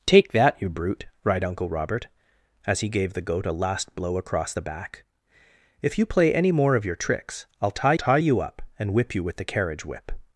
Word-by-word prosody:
take 195 Hz, +1 st, +8 dB
that, 115 Hz, -2 st, +5 dB
you 100 Hz, -, -3 dB
brute!" 85 Hz, +3 st, -5 dB, 0.2 s
cried 95 Hz, -3 st, +1 dB
Uncle 90 Hz, 0 st, -4 dB
Robert, 80 Hz, -2 st, -4 dB, 0.6 s
as -, -, +1 dB
he 110 Hz, -, -2 dB
gave 95 Hz, -3 st, -1 dB
the 90 Hz, -, -5 dB
goat 85 Hz, +3 st, -3 dB
a 95 Hz, -, -1 dB
last 95 Hz, +3 st, -3 dB
blow 90 Hz, 0 st, -3 dB
across 95 Hz, -, -3 dB
the -, -, -4 dB
back." -, -, -10 dB, 0.8 s
If 145 Hz, +8 st, -1 dB
you 220 Hz, -, +4 dB
play 170 Hz, -6 st, +4 dB
any 180 Hz, +2 st, +4 dB
more 140 Hz, -4 st, +4 dB
of 105 Hz, -, -1 dB
your 85 Hz, -3 st, -3 dB
tricks, -, -, -4 dB
I'll 100 Hz, 0 st, 0 dB
tie 135 Hz, +7 st, +3 dB
tie 135 Hz, -4 st, +4 dB
you 150 Hz, -6 st, +3 dB
up -, -, -7 dB, 0.2 s
and 100 Hz, -2 st, -3 dB
whip 115 Hz, -2 st, +1 dB
you 90 Hz, -, -1 dB
with 90 Hz, -, -6 dB
the -, -, -6 dB
carriage -, -, -3 dB
whip." -, -, -12 dB
100 Hz, 220 wpm, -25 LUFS, 90-140 Hz, 0.8 s, take